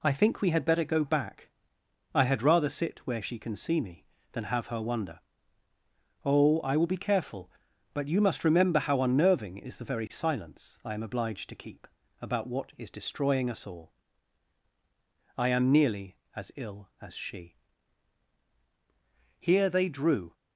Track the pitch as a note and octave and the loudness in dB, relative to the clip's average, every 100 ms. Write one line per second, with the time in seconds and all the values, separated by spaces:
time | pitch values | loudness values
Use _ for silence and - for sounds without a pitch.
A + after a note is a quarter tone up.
0 | D#3 C#3 A3 - G3 D#3+ C#3 E3 D#3 D#3+ | 0 2 2 2 0 2 2 0 2 0
1 | D3 D3+ G#2 - - _ _ _ _ _ | 2 0 -2 -12 -20 _ _ _ _ _
2 | _ D#3 B2+ C3 B2+ E3+ D3 - E3 - | _ 2 2 4 4 4 2 -2 -4 -4
3 | - A#2 - A2+ A#2+ G#2 - E3 G2+ E2+ | -6 -6 -6 -8 -6 -6 0 0 -2 -10
4 | _ _ _ B2 G#2+ B2 - A#2 A2 A#2 | _ _ _ -8 -2 -4 -2 -6 -2 -4
5 | G2 - _ _ _ _ _ _ _ _ | -4 -10 _ _ _ _ _ _ _ _
6 | _ _ C#3+ C#3+ D3 D#3+ C3+ D3 E3+ F#3 | _ _ 0 4 4 4 0 0 0 0
7 | - G3 - G2+ F2+ _ _ _ _ C#3+ | 0 0 0 -12 -12 _ _ _ _ -8
8 | C#3+ F3+ G#3 D3+ D#3+ E3 F#3 D#3 C#3+ C#3 | 0 2 2 2 4 4 4 2 2 0
9 | B2+ C3 F3+ E3 G#2 F#2+ B2 - A2+ A#2+ | 4 4 4 4 -2 -10 -12 -10 -6 -4
10 | G#2+ - E3 C3 E2 - - - A#2 G#2+ | -4 -2 -2 -2 -8 -16 -20 -12 -8 -6
11 | A2 A#2+ A2+ G#2+ - - A2+ F#2+ - _ | -4 -2 -2 -6 -12 -14 -14 -16 -20 _
12 | _ _ G#2+ A#2+ B2 B2+ - - A2 - | _ _ -4 -4 -4 -6 -8 -14 -12 -10
13 | - - C#3+ C3+ B2 A#2 G#2 F2 E2 _ | -10 -2 0 0 -2 -6 -10 -14 -16 _
14 | _ _ _ _ _ _ _ _ _ _ | _ _ _ _ _ _ _ _ _ _
15 | _ _ _ - B2 B2 B2+ D3 C#3+ G2+ | _ _ _ -2 0 2 4 6 4 0
16 | G2 _ _ - G2 - A#2 G2+ G2 _ | -10 _ _ -12 -12 -10 -10 -10 -18 _
17 | G2+ - - F#2 F2 _ _ _ _ _ | -14 -12 -10 -12 -14 _ _ _ _ _
18 | _ _ _ _ _ _ _ _ _ _ | _ _ _ _ _ _ _ _ _ _
19 | _ _ _ _ - F#3+ G3 F3+ F#3 C3+ | _ _ _ _ 2 4 4 2 0 0
20 | D#3 A#2+ E2+ _ _ | 2 2 -2 _ _